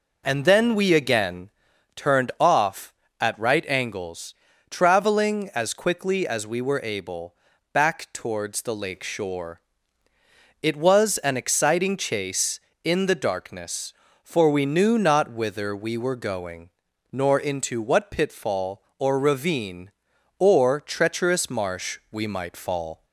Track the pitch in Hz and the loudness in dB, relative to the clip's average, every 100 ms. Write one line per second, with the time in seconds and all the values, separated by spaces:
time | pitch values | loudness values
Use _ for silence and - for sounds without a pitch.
0 | _ _ 139 139 143 202 240 214 196 160 | _ _ -2 2 6 6 6 2 4 4
1 | 131 117 95 90 92 _ _ _ _ - | 4 2 2 -4 -14 _ _ _ _ -4
2 | 151 135 123 - 165 147 101 - - _ | 2 2 2 2 4 4 2 -4 -20 _
3 | _ _ 113 98 113 151 - 135 120 98 | _ _ -2 0 0 0 0 -2 -2 -6
4 | 87 85 - _ _ _ _ - 175 190 | -10 -12 -18 _ _ _ _ 2 4 4
5 | 208 214 208 208 190 120 113 - 180 175 | 4 0 0 -2 -4 -4 -4 -2 -2 -2
6 | 190 190 175 113 107 120 127 139 113 101 | -2 -2 -2 -4 -4 -4 -2 -2 -4 -6
7 | 90 85 85 _ _ _ _ 143 151 - | -6 -10 -12 _ _ _ _ 2 2 0
8 | - - 120 107 104 - - 110 95 90 | -16 -10 -6 -4 -4 -6 -6 -6 -8 -10
9 | - - 98 90 85 85 _ _ _ _ | -12 -8 -6 -6 -10 -14 _ _ _ _
10 | _ _ _ _ _ _ 156 147 170 202 | _ _ _ _ _ _ -4 2 6 6
11 | 220 - 143 127 - - 151 175 190 196 | 4 0 -2 -2 -2 0 2 2 0 -2
12 | - 110 92 - - - _ _ 160 180 | -4 -4 -4 -4 -4 -6 _ _ -2 0
13 | 190 175 120 92 - 92 85 - - _ | 0 0 0 -4 -8 -14 -10 -10 -12 _
14 | _ _ _ 165 156 147 139 156 208 233 | _ _ _ 2 4 4 0 2 2 2
15 | 175 151 143 113 110 104 104 101 110 117 | 4 2 0 -4 -6 -4 -6 -6 -6 -4
16 | 127 127 113 92 87 85 85 _ _ _ | -4 -4 -6 -6 -8 -14 -18 _ _ _
17 | _ 123 139 139 147 139 131 120 110 180 | _ -2 2 2 0 -6 -6 -6 0 0
18 | - - 147 - 113 98 95 101 _ _ | 0 -4 -4 -4 -6 -4 -6 -10 _ _
19 | 135 139 143 135 160 143 101 90 90 _ | 0 2 2 2 -2 -2 -4 -10 -18 _
20 | _ _ _ _ 190 170 127 143 - - | _ _ _ _ 6 6 4 2 -6 0
21 | 160 - 180 175 - 120 101 92 - - | 0 0 0 0 -2 -4 -4 -4 -8 -10
22 | _ 107 107 95 87 - - 87 80 80 | _ -6 -6 -6 -8 -10 -6 -4 -6 -14
23 | _ | _